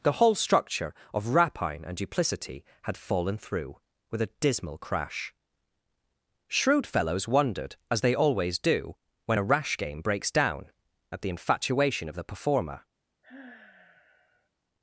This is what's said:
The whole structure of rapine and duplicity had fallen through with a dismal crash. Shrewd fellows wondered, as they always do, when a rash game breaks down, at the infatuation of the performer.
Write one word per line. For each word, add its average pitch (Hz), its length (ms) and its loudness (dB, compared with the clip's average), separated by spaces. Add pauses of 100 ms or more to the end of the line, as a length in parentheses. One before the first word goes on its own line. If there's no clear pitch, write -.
The - 100 4
whole 233 220 6
structure - 580 0 (200)
of 107 160 0
rapine 98 560 0
and 87 100 -6
duplicity 90 680 -4 (200)
had - 140 -6
fallen 95 400 0
through 78 400 -6 (320)
with 110 120 -4
a 110 80 0 (100)
dismal 85 380 0
crash. - 560 -4 (1120)
Shrewd - 380 2
fellows 87 420 0
wondered, 117 480 0 (140)
as 117 120 0
they 123 140 4
always 101 440 2
do, 87 360 0 (300)
when 110 140 2
a 104 60 2
rash 139 360 0
game 76 260 -6
breaks 101 320 -2
down, 82 400 0 (400)
at - 100 -8
the 98 80 -2
infatuation 123 800 0
of 76 60 -10
the 87 80 -6
performer. 95 600 -2 (2000)